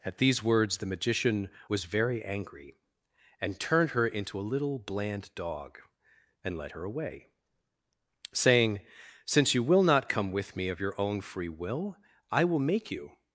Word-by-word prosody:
At 95 -1 -8
these 130 -2 +4
words 110 -3 +3
the 105 - -8
Magician 100 +2 0 0.2
was 105 -3 -1
very 110 +5 0
angry, 95 -8 -9 0.7
and 100 -1 -4
turned 165 -1 +3
her 120 -2 +2
into 105 -3 -5
a - - -5
little 135 +5 -2
bland 100 -2 -6
dog, 75 -5 -8 0.6
and - - -4
led - - -9
her - - -10
away; - - -8 1.0
saying, 115 -5 +6 0.4
"Since 145 -3 +5
you 125 - +3
will 180 +10 +6
not 145 -7 +5
come 100 -6 -1
with 100 0 -5
me 95 0 -2
of 90 -2 -5
your 95 0 -4
own 100 0 -1
free 90 -2 -7
will, 90 - -6 0.3
I 155 - +4
will 170 -3 +2
make 200 +10 0
you." 75 - -9
105 Hz, 165 wpm, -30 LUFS, 95-130 Hz, 1.0 s, saying